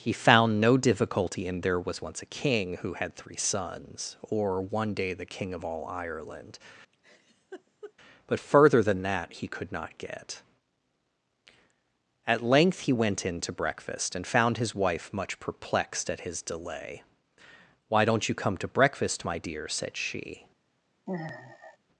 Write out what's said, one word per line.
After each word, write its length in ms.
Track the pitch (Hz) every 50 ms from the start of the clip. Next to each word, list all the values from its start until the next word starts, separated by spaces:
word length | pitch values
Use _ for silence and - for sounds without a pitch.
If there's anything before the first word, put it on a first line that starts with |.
He 120 | - 120 101
found 460 | - - 143 120 113 113 113 107 104
no 180 | 107 117 131
difficulty 680 | 131 131 127 104 - 120 - - 107 92 85 - - 92
in 160 | 90 92 90
"there 180 | 87 95 92 90
was 220 | 85 87 87 -
once 220 | 90 85 80 - -
a 100 | _ -
king 440 | - - 147 123 110 95 90 87 -
who 120 | - 98 85
had 220 | - 92 85 -
three 220 | - - - 85
sons" 800 | - - - - 101 90 85 87 85 - - - - - - - _ -
or 360 | - 110 107 104 98 92 95
"one 360 | 95 98 110 107 110 107 101
day 180 | 104 95 92 90
the 140 | 85 87
king 260 | - - - 107 92 92
of 100 | 85 90
all 220 | 82 82 80 -
Ireland," 720 | - 90 90 87 85 80 80 78 - - 76 62 110 - - - - - - - _ _ _ _ _ - _ _ _ _ _ _ _ 381 359 _ _ _ _ - 415 _ - - - - _ _
but 140 | - 123 -
further 420 | - - - 143 147 151 135 120
than 200 | 98 104 98 92
that 320 | 92 98 98 90 85 - -
he 120 | - -
could 240 | 92 - - 101 92
not 260 | 92 82 82 82 -
get. 460 | - - - - - - - - - _ _ _ _ _ _ _ _ _ _ _ _ _ _ _ _ _ _ _ _ _ - _ _ _ _ _ _ _ _ _ _ _ _ _ _ _
At 160 | 120 117 113
length 380 | 120 117 131 143 165 185 180 -
he 120 | - -
went 360 | 131 113 113 107 98 - -
in 140 | 95 85 85
to 120 | - -
breakfast, 640 | 87 - 82 76 71 - - - - - - - -
and 120 | 90 90
found 300 | - - 123 117 120 113
his 180 | 113 120 104 -
wife 400 | 101 95 90 85 78 - - -
much 280 | 98 90 - - _
perplexed 680 | - - - _ - - - 98 80 - - - - -
at 120 | 85 -
his 200 | - 90 82 -
delay. 640 | - - 87 82 87 87 78 71 - - - - - _ _ _ _ _ _ _ - - - - - _ _ _ _ _
"Why 160 | 110 107 107
don't 240 | 110 113 110 - -
you 60 | 110
come 220 | - - 117 95 -
to 180 | - 92 _
breakfast, 480 | 113 131 139 - - - 92 - - -
my 120 | 92 87
dear?" 320 | 85 - 87 78 76 78
said 300 | - - - - - -
she. 480 | - - - - - - - - - - _ _ _ _ _ _ _ _ _ _ _ _ - 185 170 160 160 - - - 127 - - - - - _ _ _ _